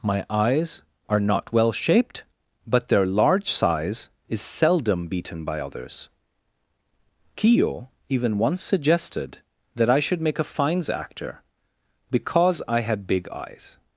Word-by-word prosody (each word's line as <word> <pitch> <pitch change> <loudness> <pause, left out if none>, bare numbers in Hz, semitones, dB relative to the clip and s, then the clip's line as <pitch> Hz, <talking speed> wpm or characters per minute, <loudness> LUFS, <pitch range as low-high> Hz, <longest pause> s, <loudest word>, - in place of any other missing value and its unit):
My 100 -2 -1
eyes 125 +10 0 0.2
are 105 0 +2
not 100 +2 -1
well 115 0 +4
shaped 100 - +1 0.5
but - - +2
their 95 - +4
large 105 - +2
size - - 0 0.2
is - - -1
seldom 105 - +2
beaten 85 -2 -6
by 75 0 -4
others. 65 -3 -9 1.3
Kiyo 215 - +3 0.2
even 120 -5 0
once 180 - 0
suggested 170 -2 0 0.4
that 115 0 +1
I 130 +3 +5
should 165 +4 0
make 155 -1 -1
a 155 - +1
fines 155 +4 -1
actor - - -7 0.7
because 175 0 +2
I 115 0 +1
had 105 -4 -4
big 90 -2 -1
eyes. - - -11
120 Hz, 135 wpm, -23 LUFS, 100-165 Hz, 1.3 s, I